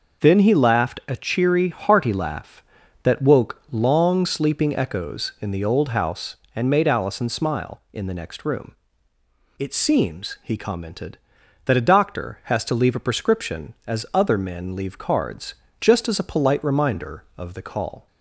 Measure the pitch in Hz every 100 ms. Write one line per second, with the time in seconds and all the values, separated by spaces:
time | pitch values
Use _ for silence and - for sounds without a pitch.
0 | _ _ 151 196 202 185 123 117 123 -
1 | - 123 - - 180 180 180 - - 208
2 | 120 98 80 76 - - _ _ _ _
3 | - 123 135 143 117 - _ 110 120 151
4 | 175 185 180 - 151 147 151 139 131 101
5 | 82 - - - 104 98 104 127 147 113
6 | 82 - - - _ - 127 143 160 120
7 | 98 - 120 - 156 131 85 - _ -
8 | 95 90 80 - 151 123 - _ _ _
9 | _ _ _ _ _ _ 135 - - 294
10 | 101 80 98 - - 110 - 85 82 82
11 | 82 - _ _ _ _ - 127 117 196
12 | 196 - 67 - - 113 - 120 123 120
13 | - 117 - 220 - 80 73 - - 110
14 | - 185 202 104 92 87 92 92 95 -
15 | - 135 65 53 - - _ _ - 233
16 | - 202 180 160 135 143 147 139 147 92
17 | 69 76 _ - 90 90 - - 87 -
18 | _ _